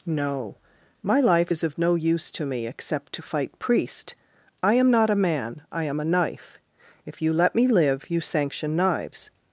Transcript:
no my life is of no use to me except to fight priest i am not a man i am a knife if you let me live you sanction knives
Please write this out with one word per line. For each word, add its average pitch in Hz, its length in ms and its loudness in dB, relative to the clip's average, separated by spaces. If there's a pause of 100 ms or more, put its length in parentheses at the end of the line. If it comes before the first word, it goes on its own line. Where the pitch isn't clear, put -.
no 143 520 -4 (480)
my 240 180 2
life 175 320 4
is 165 140 0
of 156 120 -4
no 170 200 2
use 165 340 0
to 156 160 -6
me 123 220 -4
except - 460 -6
to - 80 -12
fight - 360 -4
priest - 560 -2 (480)
i 208 120 4
am 254 160 4
not 226 200 4
a 208 60 2
man 151 460 0 (100)
i 165 120 -4
am 147 140 -2
a 151 60 -2
knife 170 540 -2 (460)
if - 160 -14
you 160 120 0
let 165 220 2
me 247 120 4
live 151 420 2
you 170 120 0
sanction 151 560 -2
knives 156 540 -2 (220)